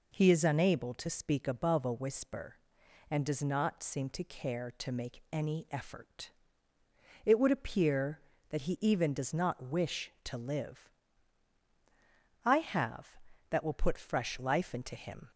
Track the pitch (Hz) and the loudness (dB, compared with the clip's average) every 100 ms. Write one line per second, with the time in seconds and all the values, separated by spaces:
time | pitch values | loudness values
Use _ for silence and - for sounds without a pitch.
0 | _ - 185 170 160 147 190 156 123 123 | _ 4 6 8 4 4 4 2 -2 -8
1 | 170 - - 143 - 123 165 160 127 117 | -8 -8 -2 0 0 -2 2 2 0 -4
2 | 135 - - 107 80 - _ _ _ - | -6 -8 -10 -10 -10 -16 _ _ _ -20
3 | - 147 143 139 143 139 156 - - 143 | -2 0 0 0 0 0 0 -4 -8 -6
4 | 135 - 175 - 143 120 123 - - 123 | -6 -6 -8 -6 -4 -4 -6 -8 -6 -4
5 | 123 - _ 156 151 156 - 135 - - | -6 -12 _ -4 -2 -4 -6 -8 -8 -16
6 | - - - _ _ _ _ _ _ _ | -18 -18 -18 _ _ _ _ _ _ _
7 | - - 208 220 262 269 - 202 156 139 | -20 -6 4 6 6 2 0 2 2 2
8 | 139 156 _ _ _ 156 139 185 214 202 | -2 -6 _ _ _ -6 -4 0 2 4
9 | 160 139 131 156 180 - 127 165 170 - | 2 0 -4 0 -2 -2 -4 -2 -2 -4
10 | - _ - 123 120 147 - - - _ | -10 _ -10 -8 -4 -4 -6 -12 -20 _
11 | _ _ _ _ _ _ _ _ _ _ | _ _ _ _ _ _ _ _ _ _
12 | _ _ _ _ 233 294 320 185 113 120 | _ _ _ _ 2 2 2 -2 -2 -6
13 | - - - - _ 160 156 - - - | -18 -20 -20 -20 _ -2 -2 4 4 4
14 | - 139 117 - 131 151 185 123 - 113 | -2 -4 -4 -4 0 0 0 -8 -8 -12
15 | - 101 - | -12 -14 -16